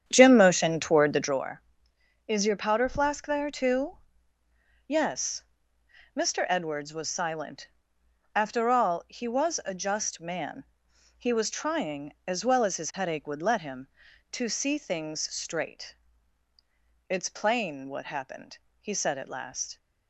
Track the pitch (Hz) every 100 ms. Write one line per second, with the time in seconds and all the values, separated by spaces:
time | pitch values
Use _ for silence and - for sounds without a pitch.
0 | _ - 262 247 190 170 165 160 - 156
1 | 147 143 143 135 139 131 _ _ _ _
2 | _ _ - 214 208 202 214 220 254 -
3 | 285 285 - 294 294 - 262 254 302 -
4 | _ _ _ _ _ _ _ _ - 302
5 | 240 127 - - _ _ _ _ _ -
6 | - - 339 - - 180 160 147 147 156
7 | 156 - 170 160 147 139 - _ _ _
8 | _ _ _ 208 214 240 233 247 202 170
9 | - - 240 240 330 - - 185 196 208
10 | - - 170 180 139 - - _ _ _
11 | _ _ 240 226 214 - 302 320 170 143
12 | 147 _ - 180 220 254 208 - 147 -
13 | 180 156 - 147 180 226 151 131 135 _
14 | - - _ - 233 - 277 294 - 165
15 | 156 156 - - - 165 - - - -
16 | _ _ _ _ _ _ _ _ _ _
17 | _ 185 - - 208 247 190 139 135 139
18 | - 147 131 - - - _ _ - 196
19 | 170 135 - 131 127 - - - _ _